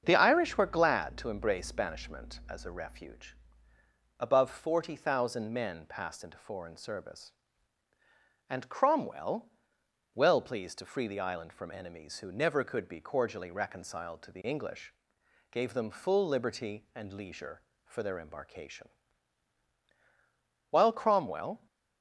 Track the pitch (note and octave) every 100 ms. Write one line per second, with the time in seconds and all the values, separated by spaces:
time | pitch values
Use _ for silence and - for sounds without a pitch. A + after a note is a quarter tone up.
0 | - E3 G#3 E4 E4+ - F#3 E3 E3 A#2
1 | D2 - A#2+ G2+ A2 F#2 - - F#2+ D#2
2 | - C#2 - - - F#2+ F2+ F2 D#2+ -
3 | C#2+ A1+ - - - _ _ _ _ _
4 | _ _ A2+ C3 C3 - D#3+ E3 D#3+ D3
5 | D#3 C3+ A#2+ A#2+ A2 A#2+ A2 E2 D#2+ -
6 | F2 - F2 - - G2 E2+ D#2+ - G2+
7 | - - - _ _ _ _ _ _ _
8 | _ _ _ _ _ C3 C3 - C4+ D#4
9 | C3+ C#2 E2+ G3+ - _ _ _ _ _
10 | _ A2 D#3 D3 - A2+ F2+ - - -
11 | A2+ G2 F#2 F2 E2 - F2 F#2 F2+ E2+
12 | D2 - F#2+ G2 D#3+ C#3+ B2 A#2+ F2+ E2
13 | - C3+ A#2 G2+ F2+ F#2 F#2+ F#2 F2 E2+
14 | E2+ E2 - F#2 G#2 D3 G#2+ - - _
15 | _ _ _ _ _ A#2+ B2 B2 A2 -
16 | - G3 F#3 C3 A#2 - A2 G#2 _ A#2+
17 | G#2 G2 F#2+ - - D#2 _ _ _ -
18 | G2+ F2+ D#2 D#2 C#2 F#2 C#2+ - - _
19 | _ _ _ _ _ _ _ _ _ _
20 | _ _ _ _ _ _ _ D3+ A3 A3+
21 | A3+ G3+ A#2+ D#2 A2 A3 _ _ _ _